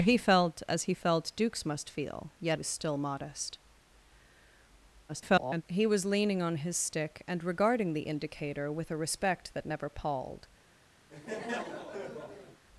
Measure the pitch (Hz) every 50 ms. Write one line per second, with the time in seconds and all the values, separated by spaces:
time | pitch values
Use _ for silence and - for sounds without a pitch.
0 | 170 214 247 226 - - 190 180 180 170 - - - - - - - - 185 -
1 | - 175 165 165 160 - - - 220 233 - - - 156 147 147 - - - -
2 | 139 - - - - 156 - _ - 165 160 151 - - - - - 160 147 143
3 | 143 143 139 139 139 147 147 - - - - - _ - - - _ _ - -
4 | - - - - - - - - - - - - - _ - - - - _ -
5 | - - 151 - - - 196 180 - 127 160 165 - - 175 190 220 220 208 202
6 | 180 196 202 202 208 208 190 185 175 165 170 147 143 175 170 - - - - 165
7 | 156 156 - - - - 180 175 160 180 175 - 202 220 247 233 208 170 156 156
8 | - - 156 147 156 151 - - 156 143 143 147 143 147 151 160 160 - 165 151
9 | 160 156 - - - 190 175 - - - - 147 - 160 156 - 147 151 - -
10 | - 156 143 127 131 - - - - - - - - _ _ _ _ _ _ -
11 | _ _ 151 151 - 226 220 220 226 233 240 - - - - - - - - 202
12 | 180 - - - - - - - - - - - - - -